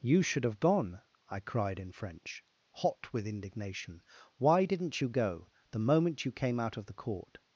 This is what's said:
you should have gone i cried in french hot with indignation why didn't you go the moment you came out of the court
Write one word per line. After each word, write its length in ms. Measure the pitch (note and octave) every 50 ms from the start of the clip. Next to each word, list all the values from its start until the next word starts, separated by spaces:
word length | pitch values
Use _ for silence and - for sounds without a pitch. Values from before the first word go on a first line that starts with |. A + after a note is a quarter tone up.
| -
you 200 | A#2+ D3 F#3+ E3+
should 200 | - - D3 A#2
have 160 | A#2 G#2+ -
gone 420 | - E3 G3+ G3 B2+ F2+ F2 - _ _ _ _ _ -
i 100 | G2+ G2
cried 380 | - - - A#2 G#2 G2 F#2+
in 140 | F#2+ F#2+ F#2
french 520 | - - A2+ F#2+ E2 E2 _ - - - _ _ _ _ _ _ _
hot 400 | - - E3+ - _ - - -
with 140 | A#2 G2+
indignation 720 | G#2+ G#2 G#2 F#2+ G2 - A2+ G#2 G2 F#2 - - - E2+ F2 _ _ - - - _ _
why 280 | _ B2 D3 E3 F#3 F#3+
didn't 380 | F3+ G3 E3+ F3+ D#3+ - -
you 80 | C#3 B2
go 380 | A2+ B2+ A2+ G2 F2 E2 F2 _ _ _ _ _
the 80 | - A2
moment 440 | A2 B2 D3+ D#3+ E3 F3 D#3 - -
you 80 | C3
came 280 | - - C#3+ B2+ A#2+ A#2+
out 180 | A#2 A2+ -
of 80 | A2 G2+
the 80 | - A2
court 460 | - - B2 G#2 F2 - _ _ - _ _ _